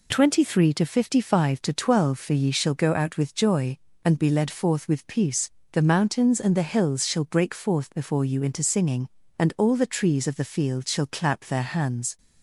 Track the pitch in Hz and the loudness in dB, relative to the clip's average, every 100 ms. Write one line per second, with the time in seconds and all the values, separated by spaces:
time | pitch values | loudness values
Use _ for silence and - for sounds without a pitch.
0 | _ - 285 302 294 190 165 151 165 247 | _ 2 4 4 2 4 4 2 0 0
1 | 226 262 - 190 147 135 - 151 - 233 | 0 -2 2 2 2 -2 -4 -4 0 2
2 | 147 135 - 147 135 135 156 143 160 160 | 2 -2 -2 0 0 0 -2 0 0 0
3 | 151 - 147 - 220 170 127 135 - - | -2 -2 -4 0 0 0 -2 -8 -16 -4
4 | 170 151 151 151 151 - 180 151 - 151 | 0 2 2 2 0 -2 -2 -2 -2 -4
5 | - - 170 123 - - - 165 156 170 | -2 -2 -2 -2 -8 -12 -6 0 2 4
6 | 208 - 247 240 202 180 160 226 165 135 | 2 2 2 2 2 2 0 0 0 0
7 | - 170 147 165 175 - - 165 139 - | -2 -2 0 0 0 -4 -2 -2 -2 -8
8 | - 143 135 135 139 135 151 208 165 127 | -4 -2 0 0 -2 -2 -2 0 0 -2
9 | 127 - - - 165 - 214 247 254 - | -4 -12 -18 0 0 2 0 2 -2 0
10 | 185 143 143 143 139 - 139 131 127 - | 0 0 -2 -4 -4 -2 -2 -2 -4 -4
11 | 143 - 160 139 - 131 127 170 139 120 | -4 -2 -2 -2 -4 -4 -2 -2 -2 -4
12 | 120 - _ _ | -6 -10 _ _